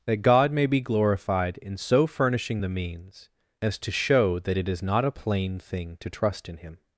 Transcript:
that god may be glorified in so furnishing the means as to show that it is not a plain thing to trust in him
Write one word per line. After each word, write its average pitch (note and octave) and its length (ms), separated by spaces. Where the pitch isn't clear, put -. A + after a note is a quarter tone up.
that A2+ 120
god B2+ 340
may D3 140
be C#3 160
glorified G2+ 760
in G2 180
so C#3 300
furnishing B2 540
the F#2 100
means F2+ 600
as A2 180
to - 120
show G2+ 480
that F#2+ 180
it F#2 120
is F2+ 120
not G2+ 240
a C#3 60
plain F#2+ 480
thing F2 420
to - 80
trust - 400
in E2+ 100
him E2 200